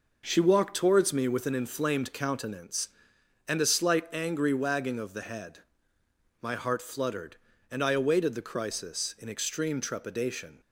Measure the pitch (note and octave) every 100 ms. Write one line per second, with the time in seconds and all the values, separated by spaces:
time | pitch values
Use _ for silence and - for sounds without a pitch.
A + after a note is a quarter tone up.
0 | _ _ - - E3+ G3+ F#3+ - F3+ G3
1 | F#3 C#3 B2+ B2 C#3 C3 A#2+ - D3+ C#3+
2 | C3+ - C#3 C3 A2 F#2+ E2+ - - _
3 | _ _ _ _ - D#3+ D3 - E3+ E3
4 | E3 D#3+ E3 D#3 D3 C3+ C#3 C#3+ B2+ A#2+
5 | G#2 G2 G2+ A2+ F2 - _ _ _ _
6 | _ _ _ _ A#2 A#2 B2+ B2 - C3+
7 | B2+ G2+ E2 - _ _ _ C3 C#3 C3+
8 | C3+ E3+ D#3+ A#2 - B2 A2 - F2+ -
9 | - - A2+ G#2 - - D#3+ C#3+ - A#2
10 | G#2+ G2+ B2 - E2 C#2+ _